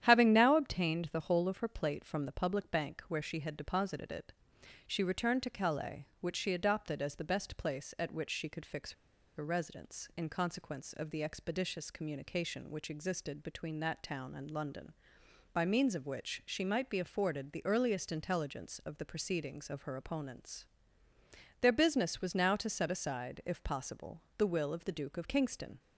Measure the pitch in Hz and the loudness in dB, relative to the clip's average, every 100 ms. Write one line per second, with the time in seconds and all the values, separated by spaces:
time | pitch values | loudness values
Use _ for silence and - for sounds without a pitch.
0 | - 233 233 220 247 311 277 - 170 165 | 10 10 10 10 10 8 4 0 2 0
1 | 165 160 - 175 180 190 233 - 156 147 | 0 -4 4 4 4 -2 -4 0 -2 -2
2 | - 156 139 - 180 202 - 160 139 - | -4 -4 -2 0 0 0 0 -2 -2 -8
3 | - 160 151 160 147 147 143 190 196 - | -4 -4 -2 -4 -4 -6 -2 0 0 -4
4 | - 80 - _ - - - - - - | -6 -8 -10 _ -20 -20 -20 -20 -6 0
5 | 185 185 233 254 247 - 185 147 - - | 0 2 2 2 -2 0 0 0 -4 -8
6 | - _ 180 175 208 180 202 208 - 147 | -14 _ -4 -2 -2 2 2 2 -2 -4
7 | 139 - 156 196 - - 165 135 - - | -4 -4 -2 -2 -2 -4 -4 -4 -8 -6
8 | 170 160 151 - 151 - - 147 - - | -4 -4 -4 -4 -4 -8 -8 -8 -10 -16
9 | _ _ _ - 151 175 160 - - - | _ _ _ -8 0 0 -2 -10 -12 -12
10 | - - 160 - 175 - - 139 - - | -12 -6 -6 -2 -2 -2 -8 -10 -8 -8
11 | 156 156 151 - - 165 185 - - - | -6 -4 -4 -4 -4 -2 -2 -4 -10 -6
12 | 156 139 147 175 170 127 123 151 - 151 | -4 -4 -4 -4 -2 -6 -8 -8 -6 -4
13 | 170 180 - 147 156 - 160 156 160 - | -4 -4 -6 -8 -8 -8 -6 -2 -2 -2
14 | - 139 127 143 139 156 151 - - - | -6 -6 -6 -8 -6 -4 -4 -6 -12 -20
15 | - - - - _ 170 170 226 277 175 | -20 -20 -20 -20 _ 0 2 4 4 2
16 | 139 127 - - - - 190 214 269 196 | -4 -6 -6 -8 -6 -4 0 0 0 -2
17 | 175 - 196 139 - - - 220 247 185 | -2 0 0 0 -6 -4 2 4 4 0
18 | - 160 - 180 151 - - - - 147 | -2 -4 0 0 0 -6 -10 -10 -10 -8
19 | 151 156 - 175 143 135 - 143 - 131 | -8 -6 -2 -2 -2 -10 -8 -8 -6 -8
20 | - 160 139 120 - - - _ _ _ | -4 -6 -4 -10 -12 -14 -14 _ _ _
21 | - - _ - - _ 247 233 320 285 | -20 -20 _ -20 -20 _ 4 6 4 4
22 | 170 - 180 185 185 202 220 - 160 185 | 0 -2 -2 2 2 2 -2 -2 -2 0
23 | - 127 123 - - 175 - 139 - - | -2 -4 -6 -6 -6 -4 -2 -4 -4 -10
24 | - 165 _ - 208 170 147 165 - 165 | -10 -14 _ 0 2 2 0 -2 -4 -4
25 | 139 - 165 285 254 - 139 - _ | -4 -4 0 2 2 0 -10 -12 _